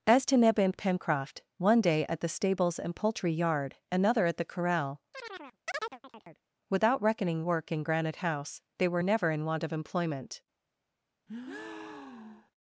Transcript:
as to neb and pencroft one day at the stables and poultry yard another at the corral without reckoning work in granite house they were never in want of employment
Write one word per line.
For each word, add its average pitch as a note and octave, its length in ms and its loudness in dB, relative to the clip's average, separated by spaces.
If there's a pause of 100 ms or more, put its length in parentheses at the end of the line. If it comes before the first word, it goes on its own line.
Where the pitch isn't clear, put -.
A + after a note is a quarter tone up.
as B3 180 6
to C4+ 120 4
neb A3+ 200 6
and F#3+ 180 4
pencroft E3+ 680 -2 (160)
one G#3+ 200 6
day D#3+ 280 2
at - 140 -4
the E3 80 -2
stables F#3 500 0
and E3+ 160 -6
poultry G#3+ 360 -2
yard D#3 440 0 (160)
another G3 340 2
at E3+ 120 0
the E3 80 -2
corral E3 540 -2 (1700)
without A3 320 2
reckoning F3 420 0
work E3+ 280 -2
in D#3 100 -2
granite D#3+ 360 -2
house D3+ 440 -6 (160)
they F3+ 100 2
were F3 140 0
never F3+ 320 2
in D3+ 140 -2
want D#3+ 180 -2
of D3+ 80 -4
employment D#3 680 -4 (2250)